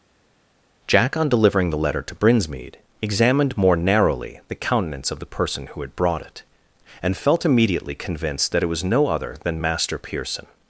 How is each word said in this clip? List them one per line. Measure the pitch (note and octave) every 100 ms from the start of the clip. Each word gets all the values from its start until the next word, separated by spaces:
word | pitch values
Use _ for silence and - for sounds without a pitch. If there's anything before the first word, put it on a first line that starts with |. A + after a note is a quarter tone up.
| _ _ _ _ _ _ _ _ -
Jack | G2 B2 D#3+
on | D#3
delivering | A#2+ G#2+ F#2+ F2+
the | D2+
letter | D2+ D2
to | - -
Brinsmead, | G#2+ A#2+ D#2+ C2 B1 - _ _
examined | G#2+ G#2 A#2 C#3 C#3+ A#2
more | F#2+ E2+
narrowly | F2 G#2+ F2+ C2 A#1 - _
the | -
countenance | - A#2+ F2 C#2 C#2
of | D#2
the | D#2+
person | - E2+ - C#2
who | -
had | C2+ -
brought | F2+ D#2+
it, | - - _ _ _ _ _ -
and | F#2 F#2+
felt | C#3 E3+ E3
immediately | B2 A2 E2+ - C#2+
convinced | - D#2+ D#2 C#2 -
that | F2
it | E2+
was | E2
no | F2 A#2+ C#3+
other | D#2 B1+ D2+
than | E2+ E2
Master | D#2+ E2 - D#2
Pearson. | - C#2+ B1+ - - _